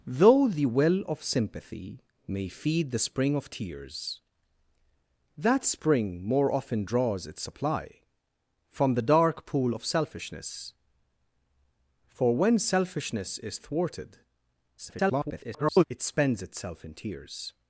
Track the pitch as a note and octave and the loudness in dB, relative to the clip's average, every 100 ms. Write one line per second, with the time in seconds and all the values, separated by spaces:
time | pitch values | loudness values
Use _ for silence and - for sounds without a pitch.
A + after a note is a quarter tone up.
0 | - C3 G3+ C4+ C4+ D3+ C#3 A#2+ D#3 F#3+ | -8 6 8 8 4 2 2 4 4 2
1 | - D#3 - C3+ G#2 F2 - E2+ F#2 A#2+ | -2 -6 -2 0 -2 -4 -12 -12 -12 -14
2 | _ _ - G2 F#2+ - D3+ D#3+ C#3+ A#2 | _ _ -6 -4 -4 -4 0 0 0 -2
3 | - - C3+ C#3+ - - F#2+ C#2+ C2+ - | -2 0 0 0 -4 -10 -8 -8 -12 -12
4 | - - _ _ _ _ _ _ _ _ | -12 -12 _ _ _ _ _ _ _ _
5 | _ _ _ - F#3+ C4 - - D#3 C3+ | _ _ _ -2 2 2 0 0 2 4
6 | G#2 F2 G2 C3 C#3 C3 - A2 F#2+ A#2+ | 2 -4 0 2 2 0 -2 -4 0 0
7 | B2+ G2 F2+ - - - C#3 C3 - - | 0 -2 -8 -10 -12 -6 -4 -4 -6 -18
8 | _ _ _ _ _ _ _ - C3+ B2 | _ _ _ _ _ _ _ 0 2 2
9 | A#2 D#3 E3 - - C#3+ B2 A2 - E3+ | 4 4 4 0 -4 -2 0 -2 -2 -2
10 | D3+ - - D2+ - - - _ _ _ | -2 -6 -12 -12 -12 -14 -16 _ _ _
11 | _ _ _ _ _ _ _ _ _ _ | _ _ _ _ _ _ _ _ _ _
12 | _ - B2 A#2+ G3+ A3+ - F#3 F3+ D3+ | _ 0 2 4 2 2 2 0 0 -4
13 | - G#2+ F#2 - G#2+ - - D3 F3 - | -6 -6 -6 -8 -8 -10 -6 -4 -2 -6
14 | C2 - _ _ _ _ _ _ - G3+ | -14 -18 _ _ _ _ _ _ -16 -2
15 | G3 C#3 - F2 A#2+ - D3+ - E3 B2 | 0 0 -2 -8 -10 -2 2 4 2 -2
16 | - - C#3 G#2+ F2+ - F#2 E2 D#2+ D#2 | -4 0 0 0 -6 -10 -10 -10 -16 -10
17 | G#2+ D2 D2 - - _ | -10 -10 -12 -14 -16 _